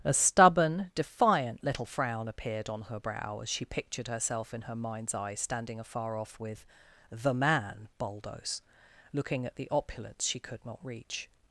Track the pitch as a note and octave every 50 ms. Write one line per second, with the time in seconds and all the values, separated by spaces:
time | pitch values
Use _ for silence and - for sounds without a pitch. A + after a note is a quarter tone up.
0 | - D3 C#3 - - - - - F#3 F#3 E3+ F3 E3 D#3 D#3+ F#3 G3 F3+ _ -
1 | D#3 - - - B3 A3 G3 D#3 B2+ A#2 A#2 - - C#3+ C3 - A#2+ - - -
2 | C3+ A#2+ A2+ A2 A2 A2 - - - B2 A2 A2 G#2+ - A2 G#2+ G#2+ - A#2 G#2+
3 | - A2 G#2+ A2 - G#2+ G#2+ G#2+ A#2 A2+ - - B2+ - - - - _ - -
4 | A#2 - A#2+ A#2 - - B2 A2+ A2 - - A#2 - - A#2 A#2 A#2 A2+ A2 A2
5 | A2 A2+ - G#2 G2+ G2+ G#2 - - - B2+ A#2 A2+ A#2 A2+ A2+ A2+ - - B2
6 | A2+ A2+ A2 A2 A2 - - - A2+ A2 A2 - - - - - - - - -
7 | - _ - A#2 A#2 C#3+ B2 B2+ C3+ D3+ D#3+ C#3+ G#2 G#2 A2 G#2 G#2+ - _ _
8 | B2 G2+ G2+ G#2 - G#2+ A2 - - - - - _ _ _ - - - - -
9 | - - - C#3+ C#3 - D3+ B2+ B2 A#2+ - - C3+ - C#3+ D3 - - - -
10 | G#2+ G#2 - - - - - B2 - - B2 A2 - B2 A2 - - C3 A#2+ A2+
11 | - _ - - - _ _ _ _ _